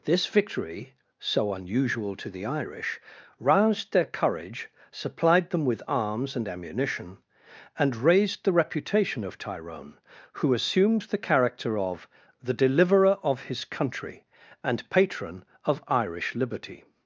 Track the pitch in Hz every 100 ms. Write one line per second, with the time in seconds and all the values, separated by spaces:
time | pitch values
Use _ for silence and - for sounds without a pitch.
0 | - 185 - 208 208 - 85 87 127 _
1 | _ _ - - 104 95 90 113 131 123
2 | 101 95 117 90 107 151 95 76 - -
3 | - - - _ 120 170 220 208 - 185
4 | 156 - 165 82 90 - - _ - -
5 | 131 - 165 175 175 170 139 113 - 139
6 | 107 107 135 131 104 90 82 95 127 -
7 | 90 104 _ _ _ - - - 143 117
8 | 139 185 202 - - 170 156 151 - 214
9 | 196 131 95 - - 90 82 78 73 -
10 | _ - - - 143 120 - 190 202 226
11 | - 202 - 143 123 - 123 107 92 87
12 | - _ _ _ 120 117 131 135 180 196
13 | 190 196 151 127 - 127 - - 139 -
14 | - - _ _ - - 135 120 - 185
15 | 196 - 85 90 _ _ - 139 - 131
16 | 101 85 - 120 123 113 - 87 _ _